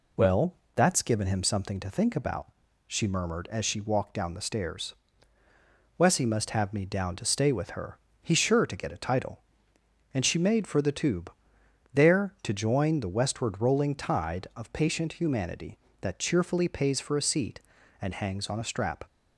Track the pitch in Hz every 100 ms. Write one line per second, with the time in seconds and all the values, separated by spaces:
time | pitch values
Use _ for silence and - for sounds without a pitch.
0 | _ - 95 95 175 - _ - 143 -
1 | - 110 98 98 90 104 - 98 95 -
2 | 233 185 - 82 - _ _ _ _ -
3 | 104 95 85 82 87 110 104 104 107 104
4 | - - 87 95 - 113 85 - - -
5 | _ _ _ _ _ _ _ _ _ -
6 | 175 - 123 107 - 113 101 104 95 98
7 | 92 87 - - 143 110 85 - 104 -
8 | _ _ - 165 - 233 160 98 73 85
9 | - 127 - - _ _ _ _ _ _
10 | _ 135 - 170 180 226 190 147 147 143
11 | 156 90 85 - _ _ _ _ _ 139
12 | 156 185 196 _ - 101 110 131 151 160
13 | 98 101 139 - 120 95 120 139 143 139
14 | - 139 80 92 - - 113 - 156 -
15 | 160 - 170 123 85 87 80 - _ _
16 | 98 - - 175 175 180 175 - 139 135
17 | - 147 - 160 107 - _ _ - _
18 | 95 - 98 95 - 107 117 - 98 76
19 | - _ _